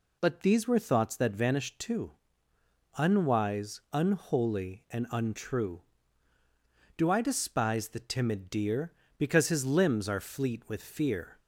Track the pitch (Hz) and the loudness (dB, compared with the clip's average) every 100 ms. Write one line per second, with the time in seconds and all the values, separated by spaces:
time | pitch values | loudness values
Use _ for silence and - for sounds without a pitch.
0 | _ _ 175 175 190 226 214 240 - 120 | _ _ -2 2 2 2 2 0 2 2
1 | 110 - 120 101 120 139 131 _ - 233 | 2 0 -2 2 0 0 -4 _ -6 -6
2 | 92 _ _ _ _ _ _ _ _ - | -6 _ _ _ _ _ _ _ _ -2
3 | 160 202 156 117 104 104 104 - _ 143 | 2 4 4 2 2 -2 -6 -12 _ 0
4 | 180 196 - 135 117 104 92 95 _ 120 | 0 0 0 0 2 0 -4 -10 _ -6
5 | 123 117 113 104 - 127 101 85 _ _ | -4 -2 -2 -4 -4 -2 -2 -6 _ _
6 | _ _ _ _ _ _ _ _ _ - | _ _ _ _ _ _ _ _ _ -2
7 | 160 202 247 262 - - 110 113 110 - | 2 2 0 -4 -2 0 0 0 -4 -12
8 | - 131 120 104 92 107 104 117 165 _ | -6 -2 0 -2 -4 -4 -2 -2 -4 _
9 | _ _ 151 165 - 160 131 151 185 113 | _ _ 4 4 4 -2 0 2 4 2
10 | 98 98 - - 135 117 - 107 - - | 0 -4 -6 -4 -4 -4 -8 -10 -10 -4
11 | 147 95 80 - | -2 -2 -6 -18